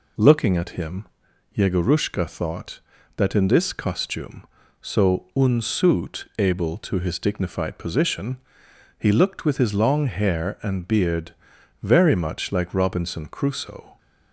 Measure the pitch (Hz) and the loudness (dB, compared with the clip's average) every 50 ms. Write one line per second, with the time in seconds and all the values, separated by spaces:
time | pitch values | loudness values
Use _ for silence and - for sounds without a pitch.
0 | _ _ _ - 104 131 156 156 - 104 92 85 85 - - - 82 78 87 98 | _ _ _ 4 6 6 6 6 4 2 2 0 -2 -4 -6 -6 -6 -6 -6 -8
1 | 110 _ _ _ _ _ _ _ _ _ _ 107 101 95 87 90 85 104 147 151 | -10 _ _ _ _ _ _ _ _ _ _ 0 2 2 2 2 2 2 2 2
2 | - - - - 87 82 - - 87 80 82 92 - - - - _ _ _ _ | 0 -4 -4 -4 -4 -4 -4 -6 -6 -4 -4 -8 -10 -14 -20 -20 _ _ _ _
3 | _ _ _ - 104 95 - 104 95 92 113 165 185 - - - - 98 87 - | _ _ _ 0 0 2 4 2 4 4 4 2 2 0 -8 -6 -6 -6 -4 -6
4 | - - - 85 71 - - - - _ _ _ _ _ _ _ - - - 113 | -8 -8 -8 -10 -8 -10 -12 -16 -18 _ _ _ _ _ _ _ -16 -2 2 4
5 | 98 92 92 - - _ _ 135 135 127 123 117 113 - - - - 180 131 90 | 4 4 4 2 -2 _ _ 2 2 2 2 0 -2 -4 -2 2 2 4 4 2
6 | 80 - - - - _ _ - 101 95 90 90 87 80 80 - - - - 92 | -2 -6 -10 -14 -16 _ _ 0 0 0 2 0 -2 -4 -4 -6 -6 -4 -4 -2
7 | 87 87 80 - - 101 101 - 95 87 - - 80 85 - - - 85 85 123 | -2 -2 -4 -2 -2 -2 -2 0 -6 -4 -2 -4 -4 -6 -6 -8 -8 -4 -2 0
8 | 165 - - - 92 120 127 - _ _ _ _ _ _ _ - _ _ _ _ | -2 -2 -4 -6 -6 -8 -8 -10 _ _ _ _ _ _ _ -20 _ _ _ _
9 | - 107 101 117 175 196 - - - 156 135 - 127 107 101 98 110 127 143 151 | 2 2 4 4 4 2 0 -4 -4 -2 0 0 0 0 2 0 0 2 2 0
10 | 151 127 85 85 107 98 85 82 82 95 - _ - 104 95 92 87 - 110 107 | -2 -2 -2 0 0 0 0 0 -2 -4 -6 _ -6 -4 -4 -4 -2 0 0 2
11 | 92 85 85 82 82 - _ _ _ _ _ _ _ _ _ _ - 95 117 165 | 2 2 0 -2 -4 -8 _ _ _ _ _ _ _ _ _ _ 0 2 4 6
12 | 185 165 113 90 82 78 - - - - 101 90 90 - - 95 92 95 - 90 | 6 4 4 2 0 -4 -6 -8 -8 -4 -2 -2 -2 -2 0 0 0 0 0 -2
13 | 85 - - 82 78 76 - - - 139 131 - - - - - - - - _ | -4 -4 -6 -10 -10 -10 -6 -4 -4 -2 -2 -4 -12 -12 -14 -16 -18 -20 -20 _
14 | _ _ _ _ _ _ | _ _ _ _ _ _